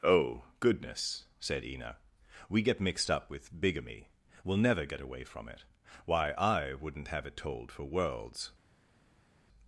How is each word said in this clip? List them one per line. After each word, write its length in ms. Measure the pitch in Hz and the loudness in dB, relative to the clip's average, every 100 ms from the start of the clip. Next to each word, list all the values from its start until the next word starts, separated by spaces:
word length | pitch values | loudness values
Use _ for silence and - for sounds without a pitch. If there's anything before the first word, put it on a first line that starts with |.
"Oh, 420 | 80 90 65 58 - _ | 8 6 6 -4 -14 _
goodness," 680 | 120 107 - - - - - _ | 2 2 -4 -8 -8 -8 -14 _
said 240 | - 69 | -6 -4
Ina, 340 | 60 65 58 - - _ - - - | -6 -10 -10 -12 -20 _ -20 -20 0
"we 140 | 107 | 2
get 180 | 110 113 | 2 2
mixed 300 | 95 - - | 0 0 0
up 180 | 76 - | 0 -2
with 220 | 71 - 82 | -14 -12 0
bigamy, 480 | 92 76 58 53 - _ _ - | 0 0 -8 -14 -16 _ _ -10
we'll 140 | 92 98 | 0 4
never 300 | 120 95 71 | 4 4 -2
get 140 | 69 | -6
away 220 | 67 64 | -8 -10
from 240 | 62 - 57 | -10 -12 -12
it. 160 | - - _ - - | -16 -20 _ -20 -14
Why, 260 | - 82 76 - | 0 2 2 2
I 340 | 101 98 69 | 2 4 0
wouldn't 360 | 67 76 71 71 | -4 -6 -8 -6
have 180 | 76 69 | -6 -6
it 100 | - | -8
told 340 | 78 60 60 | -6 -6 -8
for 120 | - | -10
worlds." 680 | 69 87 82 60 57 - - _ _ _ _ _ _ _ _ _ _ - | -2 0 0 -2 -8 -10 -12 _ _ _ _ _ _ _ _ _ _ -20